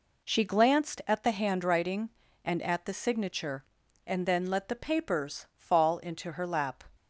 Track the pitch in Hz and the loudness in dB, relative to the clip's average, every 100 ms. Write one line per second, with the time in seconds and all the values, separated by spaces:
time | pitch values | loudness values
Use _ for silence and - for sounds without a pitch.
0 | _ _ - - 202 202 240 285 294 - | _ _ -2 0 2 4 4 4 0 -8
1 | - 214 240 202 214 185 175 170 170 196 | -2 0 0 0 -2 0 2 2 2 -4
2 | 226 _ _ _ - 175 - 175 - 190 | -6 _ _ _ -4 -2 -2 -2 -4 -4
3 | - 226 190 - 156 135 _ _ _ _ | -2 0 -2 -4 -6 -8 _ _ _ _
4 | - 185 180 180 185 190 196 240 - 320 | -4 -2 2 0 2 -2 -2 -8 0 -2
5 | 320 165 143 - - _ - 170 156 170 | 0 -2 -2 -10 -14 _ 2 4 6 2
6 | 175 160 175 156 180 165 139 - - - | -6 -8 -8 -6 -2 -2 -2 -6 -20 -20